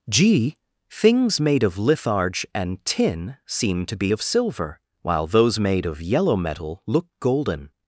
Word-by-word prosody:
G, 160 Hz, -, +4 dB, 0.3 s
things 230 Hz, -4 st, +4 dB
made 145 Hz, -4 st, +2 dB
of 100 Hz, -3 st, +1 dB
litharge 100 Hz, -, 0 dB
and 90 Hz, 0 st, -5 dB
tin 90 Hz, +11 st, -1 dB
seem 90 Hz, -6 st, -2 dB
to 110 Hz, -, -7 dB
be 100 Hz, +2 st, 0 dB
of 110 Hz, -, 0 dB
silver, 215 Hz, -, -2 dB, 0.2 s
while 80 Hz, -2 st, -1 dB
those 110 Hz, +4 st, +4 dB
made 95 Hz, -3 st, 0 dB
of 80 Hz, -2 st, -6 dB
yellow 115 Hz, -, +1 dB
metal 80 Hz, -2 st, -6 dB
look 165 Hz, +3 st, 0 dB
golden. 125 Hz, -, -2 dB
105 Hz, 150 wpm, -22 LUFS, 90-145 Hz, 0.3 s, G